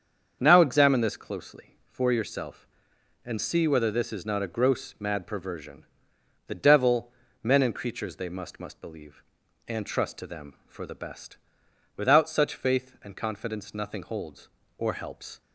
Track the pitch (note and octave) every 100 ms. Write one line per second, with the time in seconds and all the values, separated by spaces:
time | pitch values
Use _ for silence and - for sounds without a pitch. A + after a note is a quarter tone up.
0 | _ _ _ _ C3+ F3+ D3+ D3 C#3+ C3
1 | A2 - - F#2+ - - - _ _ -
2 | B2+ A#2+ G#2 - D#2 - _ _ _ _
3 | _ _ B2 A2+ - E3+ D#3+ C3+ A2+ A2
4 | A#2 G2+ F#2+ G#2 G2 A2+ B2+ B2+ - -
5 | G#2 G2+ F2+ G#2 F#2 E2+ D2 C#2+ _ _
6 | _ _ _ _ - F#2 C#3+ D3 B2 B2
7 | - _ _ _ A2+ C#3 B2+ - B2 -
8 | G2 D#2+ F2+ F2+ E2+ - E2+ - E2+ D#2+
9 | D2+ - _ _ _ _ - A2 G2+ -
10 | G2+ - F#2 E2 D2 - _ - E2 D2+
11 | D#2+ - - - _ _ _ _ _ -
12 | G#2 D3+ D#3 - D3 - C3 C3 - -
13 | G2+ - A2 G#2+ A2 G#2+ - G#2 G#2 G2+
14 | - A2 E2 - - _ _ - A2+ -
15 | E2 C2+ - - _